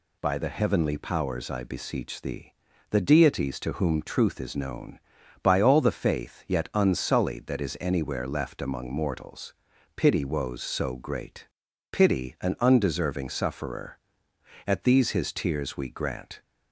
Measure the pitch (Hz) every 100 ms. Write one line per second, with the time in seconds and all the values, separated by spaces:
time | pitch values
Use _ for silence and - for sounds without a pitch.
0 | _ _ 78 71 73 - 104 90 78 73
1 | - 85 69 62 - 64 62 62 - 67
2 | 62 - 71 55 - _ _ _ _ 104
3 | 92 156 160 - 69 - - 76 87 80
4 | - - 107 - 64 71 67 58 52 -
5 | _ _ - - 98 95 110 151 123 -
6 | 113 69 58 - - 90 80 104 98 87
7 | - 127 82 58 - 69 69 - 90 90
8 | 73 65 65 73 69 - 69 65 62 71
9 | 76 64 50 - - _ _ _ _ -
10 | 151 98 69 76 65 62 - - 69 64
11 | 67 67 53 - - _ _ _ _ -
12 | 190 67 64 - 90 - 123 127 98 80
13 | 78 69 67 - 85 - 67 55 50 -
14 | _ _ _ _ _ - - 95 127 131
15 | 120 95 73 - 90 76 69 - 65 -
16 | 71 55 - - _ _ _